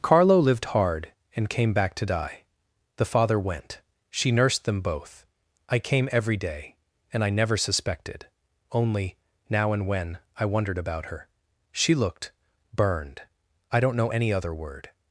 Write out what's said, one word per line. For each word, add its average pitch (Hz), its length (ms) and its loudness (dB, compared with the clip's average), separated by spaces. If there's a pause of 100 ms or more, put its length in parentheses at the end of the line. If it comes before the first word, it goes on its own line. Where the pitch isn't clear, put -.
Carlo 185 380 6
lived 131 260 2
hard 87 440 0 (260)
and 110 140 -2
came 113 240 0
back 98 220 0
to - 100 -6
die. 87 400 -4 (540)
The 120 80 2
father 113 340 2
went. 92 420 -6 (280)
She - 220 -2
nursed 120 340 4
them 101 160 0
both. 85 440 -8 (440)
I 123 100 0
came 135 320 0
every 110 260 0
day, 80 400 -8 (360)
and 113 100 0
I 104 60 0
never 107 280 2
suspected. - 720 -6 (440)
Only, 107 460 0 (320)
now 107 240 0
and 101 140 -2
when, 87 320 -4 (180)
I 113 80 -2
wondered 98 340 -2
about 82 280 -6
her. - 200 -12 (460)
She - 220 2
looked 117 360 -4 (440)
burned. 82 480 -2 (480)
I 120 100 2
don't 123 160 0
know 113 120 2
any 113 240 0
other 90 220 -2
word. 76 360 -12 (220)